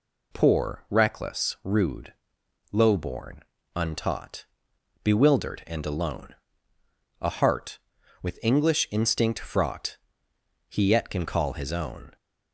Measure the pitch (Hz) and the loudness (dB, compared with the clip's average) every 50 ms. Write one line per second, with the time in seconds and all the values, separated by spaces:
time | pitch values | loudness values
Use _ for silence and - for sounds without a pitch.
0 | _ _ _ _ _ _ _ - 160 143 98 76 60 52 - - _ _ 101 110 | _ _ _ _ _ _ _ 4 4 6 6 4 0 -4 -6 -10 _ _ 2 2
1 | 110 104 - - - - - - - - - _ _ 95 101 107 95 76 62 57 | 2 2 0 -6 -10 -8 -6 -6 -6 -6 -6 _ _ 0 2 2 2 2 -2 -6
2 | - - _ _ _ _ _ _ _ _ _ _ _ _ - 104 113 113 104 87 | -12 -16 _ _ _ _ _ _ _ _ _ _ _ _ 2 4 4 4 4 2
3 | - 71 64 57 50 - - - - _ _ _ _ _ _ 87 85 82 78 - | -2 -6 -6 -8 -10 -12 -16 -18 -20 _ _ _ _ _ _ -4 -4 -2 -4 -4
4 | - 90 73 - - - - - - _ _ _ _ _ _ _ _ _ _ _ | -2 -4 -4 -4 -8 -14 -18 -18 -20 _ _ _ _ _ _ _ _ _ _ _
5 | _ 107 104 107 135 151 143 107 - 69 - - - - 85 78 73 76 73 78 | _ 2 4 6 6 6 4 4 0 -6 -10 -12 -10 -8 -6 -4 -4 -4 -2 -2
6 | 87 78 65 50 - - - _ _ _ _ _ _ _ _ _ _ _ _ _ | -2 -2 -4 -6 -12 -18 -20 _ _ _ _ _ _ _ _ _ _ _ _ _
7 | _ _ _ _ - - - - 143 123 71 60 - - - _ _ _ _ _ | _ _ _ _ -4 -4 0 2 2 2 2 0 -6 -14 -18 _ _ _ _ _
8 | _ _ _ _ - 90 - - - 113 127 147 143 160 151 - - - 107 107 | _ _ _ _ -6 -6 -6 -2 0 2 2 4 2 2 0 0 -2 -2 -2 -2
9 | 113 - - - 117 113 113 - - - - 101 85 67 - - - - - _ | 0 0 0 0 0 0 0 -4 -10 -2 0 0 0 0 -4 -8 -12 -12 -12 _
10 | _ _ _ _ _ _ _ _ _ _ _ _ _ _ - - 101 95 107 113 | _ _ _ _ _ _ _ _ _ _ _ _ _ _ 0 2 4 4 4 2
11 | - - - 92 85 - - 87 76 71 65 - 69 69 80 85 80 62 58 - | 2 -2 -4 -4 -4 0 0 0 0 0 -2 -4 -6 -4 -4 -4 -4 -6 -8 -12
12 | - - - _ _ _ _ _ _ _ | -16 -18 -20 _ _ _ _ _ _ _